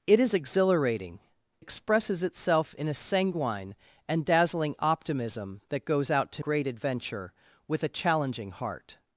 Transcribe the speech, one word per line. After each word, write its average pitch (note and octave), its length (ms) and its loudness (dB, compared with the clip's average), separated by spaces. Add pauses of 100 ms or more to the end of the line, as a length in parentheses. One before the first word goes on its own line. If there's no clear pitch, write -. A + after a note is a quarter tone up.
It G#3+ 120 8
is B3+ 140 2
exhilarating C#3 840 2 (400)
expresses G#3+ 640 -2
itself E3 520 0
in D#3 140 -4
a D3 60 -2
sanguine C#3+ 800 -2 (340)
and D#3+ 160 0
dazzling E3 540 2
optimism A#2 920 -2
that C#3 160 -4
goes C#3+ 240 0
out C#3 240 0
to D#3 100 -10
great D3 280 -2
adventure A#2 680 -6 (340)
with D3+ 160 -2
a D3+ 60 -2
challenging C3 640 -2
heart. - 480 -10 (180)